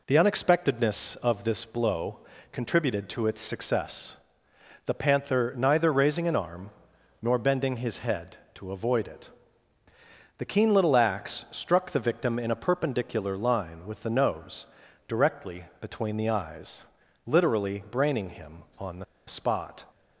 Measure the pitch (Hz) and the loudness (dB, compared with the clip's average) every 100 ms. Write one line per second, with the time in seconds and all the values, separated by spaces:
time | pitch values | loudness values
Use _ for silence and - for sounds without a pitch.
0 | - 143 196 - - 175 - 117 113 101 | 4 4 6 2 4 4 4 2 0 2
1 | - - 120 104 107 107 - 120 117 85 | -4 -2 0 0 -2 -2 -4 0 0 0
2 | 90 107 - - - - 120 170 151 104 | -4 -8 -20 -20 -12 -8 0 2 2 -2
3 | 101 - 110 - - 117 - 107 76 - | -6 -2 0 0 -6 -4 -2 -2 -2 -10
4 | - - _ _ _ _ - - - - | -12 -16 _ _ _ _ -20 -12 -6 0
5 | 147 139 - 127 120 123 135 156 160 135 | 2 2 2 0 0 0 2 4 4 4
6 | 139 151 170 135 82 85 101 - _ _ | 2 2 0 -2 -2 -10 -14 -18 _ _
7 | _ _ 113 123 117 135 131 120 123 - | _ _ -2 2 2 0 -2 -2 -4 -4
8 | 120 92 87 - _ - 95 95 113 123 | -2 -2 -4 -20 _ -14 -10 -4 0 0
9 | - 78 - - _ _ _ _ _ _ | -2 -12 -20 -20 _ _ _ _ _ _
10 | - - - _ - 202 220 196 170 127 | -20 -20 -20 _ -2 2 4 6 6 6
11 | 110 98 - - - - - 123 - 135 | 6 2 -6 -8 -8 -14 2 2 2 0
12 | 117 113 123 117 117 113 - 180 156 120 | 0 0 -2 -2 -2 0 0 0 0 -2
13 | - 113 98 95 117 117 82 82 95 107 | -2 -2 -2 -2 2 0 -2 -10 -12 -6
14 | 113 120 131 78 85 - - - - _ | -2 2 2 0 -10 -14 -16 -20 -20 _
15 | - 113 147 - 98 87 85 _ 107 - | -6 2 2 0 -12 -12 -14 _ -12 -4
16 | 110 107 110 110 80 80 78 - - _ | -4 0 0 0 -2 -12 -14 -16 -18 _
17 | _ _ - 156 170 110 98 101 101 123 | _ _ 2 2 4 0 0 -4 -6 0
18 | 147 127 95 87 78 85 - - 95 87 | 0 0 -4 -10 -16 -16 -20 -10 -10 -10
19 | 95 _ - - 123 104 82 - - _ | -14 _ -12 -4 -2 -2 -6 -14 -20 _
20 | _ _ | _ _